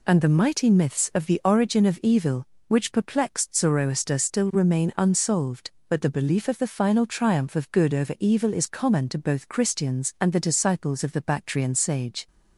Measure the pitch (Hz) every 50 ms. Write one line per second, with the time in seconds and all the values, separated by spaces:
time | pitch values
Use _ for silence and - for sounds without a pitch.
0 | _ - 180 170 151 156 151 156 214 285 311 - - 240 202 180 165 135 - -
1 | - - - 185 156 - 175 - - 190 208 220 240 214 - 220 202 196 170 -
2 | - 226 233 220 165 147 131 127 139 _ - - _ _ 220 233 - - - 226
3 | - - - 277 247 - _ - - - - - - 160 147 147 139 135 135 -
4 | - - 143 131 - - - 202 202 196 190 196 185 175 170 160 165 175 - -
5 | 190 190 185 - - - 214 175 139 131 127 - _ - _ - _ _ 170 160
6 | - 151 139 143 139 139 160 208 - - 247 - 254 220 - - 202 202 208 233
7 | 233 226 - - 233 226 190 147 135 135 - 165 139 _ - 190 165 147 143 139
8 | 143 - - _ 202 202 220 220 226 220 - - - - - - - 269 208 151
9 | 127 127 - 151 - 151 143 135 - _ - - 240 - - - 151 131 127 127
10 | 135 - - _ 185 180 170 185 - 170 151 - - 196 185 - - 147 139 131
11 | - 139 - 156 - - 147 143 _ - - 143 131 127 131 - - - 147 131
12 | 123 120 - - - _ _ _ _ _ _